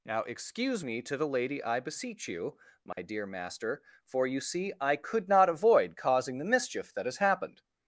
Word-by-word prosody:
Now, - - -2
excuse 245 - -4
me 120 -4 -5
to 140 - -4
the 155 - 0
lady 130 +1 -2
I 115 - 0
beseech 215 +8 -7
you, - - -6 0.3
my - - -9
dear 105 +3 -6
Master, 90 -3 -6 0.2
for 130 0 0
you 130 +1 -2
see 180 +8 -3
I 140 +1 +3
could 225 +6 -3
not 190 -2 +8
avoid 165 - +5
causing 130 0 +1
the 145 - -6
mischief 250 +3 +1
that - - -5
has 125 +1 -3
happened." 195 -2 +1
145 Hz, 190 wpm, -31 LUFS, 125-200 Hz, 0.3 s, not